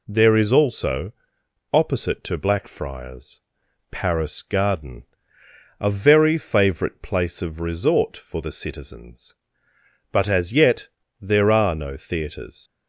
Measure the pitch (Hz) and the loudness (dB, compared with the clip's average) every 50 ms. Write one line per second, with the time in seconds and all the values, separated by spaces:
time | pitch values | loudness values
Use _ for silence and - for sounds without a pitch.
0 | _ - 101 110 110 113 110 110 107 101 120 147 156 123 - - - 78 65 67 | _ -4 2 4 6 6 6 4 4 4 4 4 4 2 -2 -4 -2 -2 -2 -2
1 | 82 104 _ _ _ _ _ _ _ _ _ _ _ _ - 147 160 - 135 113 | -6 -8 _ _ _ _ _ _ _ _ _ _ _ _ 2 2 2 2 -2 -2
2 | - 92 - - _ - 92 78 - 98 101 98 - - - - 80 69 67 65 | -2 -2 -4 -4 _ -6 -6 -2 0 0 0 0 -4 -12 -10 -8 -8 -8 -6 -8
3 | 64 64 64 62 - - - - _ _ _ _ _ _ _ _ _ _ - - | -10 -12 -14 -14 -14 -16 -18 -18 _ _ _ _ _ _ _ _ _ _ -10 -4
4 | - 92 85 80 78 76 - - - _ - 98 98 101 98 80 73 67 60 58 | -2 0 0 0 -2 -4 -6 -8 -6 _ -2 0 0 0 -2 -2 -6 -12 -12 -14
5 | - _ _ _ _ _ _ _ - - - - _ _ _ _ - 104 101 98 | -16 _ _ _ _ _ _ _ -20 -20 -20 -20 _ _ _ _ -2 -2 -2 2
6 | 101 143 151 156 156 156 160 160 - - - 107 98 98 90 - 92 - _ _ | 4 6 6 6 6 2 0 -2 -4 0 2 4 4 2 2 0 -4 -6 _ _
7 | - - 98 92 90 85 - - 95 82 78 80 85 85 85 82 95 147 170 156 | -10 -4 -2 -2 -2 -2 -4 -6 -6 -6 -4 -4 -4 -4 -4 0 0 2 2 2
8 | 78 - - - - - - 82 73 78 76 - - 80 71 78 69 - - 58 | 0 0 -4 -20 -16 -8 -8 -6 -6 -6 -8 -6 -6 -6 -8 -8 -12 -12 -14 -16
9 | 58 60 60 - - - _ _ _ _ _ _ _ _ _ _ _ _ _ _ | -18 -18 -18 -18 -20 -20 _ _ _ _ _ _ _ _ _ _ _ _ _ _
10 | _ _ - 101 95 101 101 90 87 87 113 147 156 127 120 - - _ _ _ | _ _ 0 0 2 2 2 0 0 0 2 4 4 4 4 0 -6 _ _ _
11 | _ _ _ _ 101 95 104 104 101 104 110 110 107 92 80 78 76 69 69 69 | _ _ _ _ -2 2 2 4 6 6 4 4 4 2 0 -2 -6 -8 -8 -12
12 | - - 90 82 78 73 - 73 58 - - - - - _ _ _ | -8 -6 -4 -4 -4 -6 -8 -10 -12 -12 -14 -16 -18 -18 _ _ _